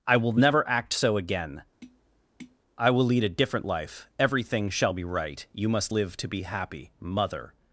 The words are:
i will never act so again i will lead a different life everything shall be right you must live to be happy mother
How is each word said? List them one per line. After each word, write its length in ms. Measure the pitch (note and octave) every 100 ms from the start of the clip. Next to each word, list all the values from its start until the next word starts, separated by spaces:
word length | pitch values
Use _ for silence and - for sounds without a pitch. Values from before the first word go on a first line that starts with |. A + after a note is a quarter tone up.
| -
i 100 | B2
will 160 | A#2
never 340 | A2+ C#3+ D3+ -
act 260 | A#2+ -
so 220 | - B2
again 460 | G#2 F2 F#2+ D#2+ C#2+ - _ - _ _ _ _ _ - _ _ -
i 140 | A#2+
will 160 | B2+ B2+
lead 180 | B2
a 60 | G#2+
different 340 | F2 C3 A#2
life 460 | G2 E2 D2+ - - -
everything 480 | C3+ C3 A2+ A2 G2+
shall 240 | - A2
be 140 | F2+ F2
right 400 | F2+ D#2 D2 -
you 160 | - G#2+
must 240 | A2+ -
live 260 | A2 G2 -
to 100 | F#2
be 160 | G2
happy 480 | F2+ G2+ D#2 D2+ B1+ _
mother 540 | E2+ G2 G2 - A#1+ _ _